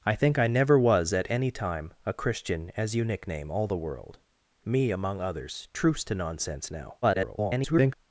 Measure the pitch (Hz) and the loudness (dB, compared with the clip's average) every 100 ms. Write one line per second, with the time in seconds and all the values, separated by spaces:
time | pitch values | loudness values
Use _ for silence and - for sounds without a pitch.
0 | - 110 147 143 117 120 135 143 120 98 | 0 2 2 4 2 4 6 6 8 6
1 | 85 95 - 120 131 - 98 82 78 - | 4 0 0 0 -2 -2 -4 -4 -6 -8
2 | - - 127 113 - 82 82 - 110 117 | -8 -2 -2 -4 -4 -4 -4 -4 -2 -2
3 | 113 104 - 78 73 90 107 92 80 64 | -2 -4 -4 -8 -4 -4 -2 -2 -4 -8
4 | 50 - _ _ _ _ - 127 127 95 | -12 -20 _ _ _ _ -2 0 2 0
5 | 95 98 92 78 64 - - - 165 151 | -2 -2 -4 -4 -8 -12 -12 0 0 0
6 | - 95 82 82 - 71 - 80 65 - | -4 -4 -4 -6 -8 -8 -8 -10 -12 0
7 | 117 95 92 - 104 123 135 160 135 - | 0 2 -2 -4 -2 -2 2 4 4 0
8 | _ | _